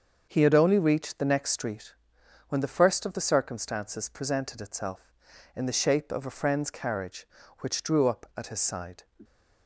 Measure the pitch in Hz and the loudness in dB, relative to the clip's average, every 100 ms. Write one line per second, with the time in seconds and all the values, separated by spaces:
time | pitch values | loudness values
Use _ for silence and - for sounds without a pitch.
0 | _ _ _ 165 147 151 170 202 156 151 | _ _ _ 4 6 6 6 4 4 2
1 | - - 139 139 - - 120 107 - _ | -2 -4 0 0 0 -6 -6 -8 -14 _
2 | _ _ _ - _ 139 135 - 180 - | _ _ _ -20 _ -4 -4 4 4 4
3 | 202 180 - 147 - 117 - 110 101 113 | -6 -6 2 0 0 -10 -6 -6 -6 -10
4 | - - 139 135 131 - 104 - 98 95 | -10 -8 -4 -2 -4 -10 -12 -6 -8 -8
5 | _ _ _ - - - 127 120 156 147 | _ _ _ -20 -16 -6 -4 -2 2 0
6 | - - 135 - 143 143 147 - 127 104 | 0 -8 -8 -4 0 0 -2 -6 -4 -4
7 | 92 - - _ - _ 131 - - 156 | -6 -12 -20 _ -20 _ -8 -6 0 4
8 | 127 113 - - - 110 - 92 90 90 | 4 0 -10 -12 -10 -6 -6 -6 -10 -14
9 | _ _ 107 _ _ _ | _ _ -20 _ _ _